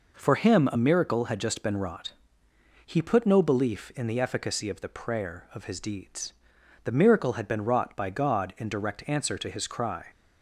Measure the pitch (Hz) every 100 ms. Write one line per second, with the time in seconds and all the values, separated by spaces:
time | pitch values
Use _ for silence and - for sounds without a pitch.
0 | _ - - 135 220 214 135 - 123 175
1 | 160 113 120 107 113 - 110 101 92 85
2 | - _ _ _ _ _ _ _ - 165
3 | 156 240 208 196 151 127 131 104 - -
4 | 117 117 127 123 110 - 104 90 95 -
5 | - 113 92 87 - 110 - 90 107 101
6 | - - - _ _ _ _ _ - 120
7 | 214 226 131 117 104 110 104 123 - -
8 | 98 98 139 110 92 - 110 107 104 -
9 | - 147 - 95 98 98 - - 117 85
10 | - _ _ _